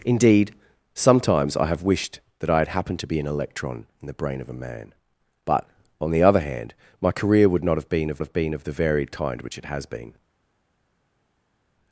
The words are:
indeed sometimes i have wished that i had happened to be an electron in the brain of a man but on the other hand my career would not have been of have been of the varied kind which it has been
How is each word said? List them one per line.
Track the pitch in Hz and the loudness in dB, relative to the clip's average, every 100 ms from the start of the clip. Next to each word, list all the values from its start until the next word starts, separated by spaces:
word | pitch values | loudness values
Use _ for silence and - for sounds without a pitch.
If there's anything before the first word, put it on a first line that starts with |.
indeed | 123 120 117 104 101 - _ _ _ | 0 4 6 6 4 -4 _ _ _
sometimes | - 135 127 120 82 71 | 2 4 4 4 2 0
i | - 78 | 0 -2
have | 82 | 0
wished | 92 92 - - _ _ | 0 0 -2 -12 _ _
that | 78 | 0
i | 80 | 2
had | 78 | 2
happened | 95 - 87 | -2 -4 -8
to | 69 | -4
be | 78 | -4
an | 73 | -2
electron | 73 - - 71 58 55 _ | -4 -6 -8 -8 -10 -14 _
in | 71 | -16
the | |
brain | 69 73 67 | -6 -6 -6
of | 62 | -10
a | |
man | 62 62 57 50 _ _ _ _ _ | -12 -12 -12 -16 _ _ _ _ _
but | - 76 - _ _ _ | -2 -2 -2 _ _ _
on | 78 | -2
the | 82 | 4
other | 92 98 | 6 4
hand | 73 62 57 - _ _ | -2 -8 -12 -16 _ _
my | 92 | -4
career | - 104 107 104 | -2 2 4 4
would | 87 | 2
not | 87 80 | 0 -2
have | - | -2
been | 85 78 | -4 -2
of | 71 | -6
have | 78 | -6
been | 87 80 | -4 -4
of | 76 | -6
the | 78 | -8
varied | 71 80 76 69 | -4 0 0 -4
kind | - 73 58 | -6 -6 -6
which | 60 - | -12 -14
it | |
has | - 71 67 | -10 -10 -10
been | 58 58 _ _ _ _ _ _ _ _ _ _ _ _ _ _ _ _ _ _ | -14 -14 _ _ _ _ _ _ _ _ _ _ _ _ _ _ _ _ _ _